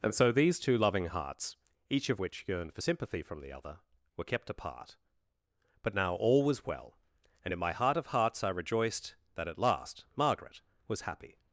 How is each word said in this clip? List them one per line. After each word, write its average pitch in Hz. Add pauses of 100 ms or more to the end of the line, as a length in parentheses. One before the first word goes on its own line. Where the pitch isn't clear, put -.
And 110
so 123
these 156
two 127
loving 101
hearts, 76 (340)
each 135
of 104
which -
yearned 87
for 90
sympathy 95
from 78
the 67
other, 73 (380)
were -
kept -
apart. 62 (840)
But 104
now 92
all 131
was 143
well, 67 (480)
and 90
in 87
my 85
heart 131
of 160
hearts 117
I 104
rejoiced 107 (220)
that 82
at 80
last 92 (100)
Margaret - (260)
was 107
happy. - (140)